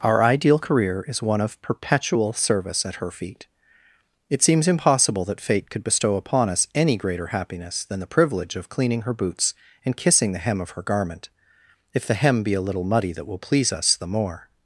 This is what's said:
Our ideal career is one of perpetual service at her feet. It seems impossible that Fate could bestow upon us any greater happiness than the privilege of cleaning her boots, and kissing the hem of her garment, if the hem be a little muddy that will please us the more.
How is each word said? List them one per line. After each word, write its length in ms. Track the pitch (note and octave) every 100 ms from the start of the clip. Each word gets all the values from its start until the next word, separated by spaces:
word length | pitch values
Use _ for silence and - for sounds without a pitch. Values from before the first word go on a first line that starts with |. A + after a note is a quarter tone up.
Our 200 | A#2 A2
ideal 340 | A2+ C#3 D3 D3+
career 480 | - C#3 G2 F#2+ A#2
is 140 | A#2
one 200 | A2 G#2+
of 200 | G#2+ -
perpetual 720 | - - - C#3+ - A#2+ G#2+
service 540 | - - G#2 F#2 E2+ F#2+
at 80 |
her 160 | - F2+
feet. 340 | - F2 - - _ _ _ _ _ _ _ _
It 100 | C3+
seems 260 | - D#3+ D#3+
impossible 580 | E3+ D#3 C3+ - G2+
that 160 | F2+ G2
Fate 280 | - G#2 -
could 140 | G#2+
bestow 320 | G#2+ - G#2+
upon 340 | G2 - C3+ A2
us 180 | F2 -
any 240 | C#3+ D#3+ G#2+
greater 300 | G2 F2 E2+
happiness 580 | G#2 F2+ F2+ F2 -
than 140 | - F#2+
the 80 | F2+
privilege 480 | - E3 G2 F2
of 140 | F#2+ -
cleaning 340 | - B2 A#2
her 100 | A2+
boots, 400 | A2+ F#2+ - - - _ _
and 120 | C3 -
kissing 340 | F3+ - G#2+
the 80 | F2+
hem 200 | A#2 G2
of 120 | F2
her 120 | -
garment, 460 | F2+ G2+ F2+ E2 - _ _ _ _ _ _
if 140 | C3 -
the 60 |
hem 280 | G2+ C#3+ A#2+
be 120 | G#2
a 80 | G2
little 220 | F#2+ F#2+
muddy 280 | F#2 A2+ F#2+
that 160 | D#2+ D#2
will 120 | F#2
please 320 | - C#3+ B2+
us 240 | D#2+ -
the 120 | - F2
more. 420 | G#2+ G2 D#2+ - _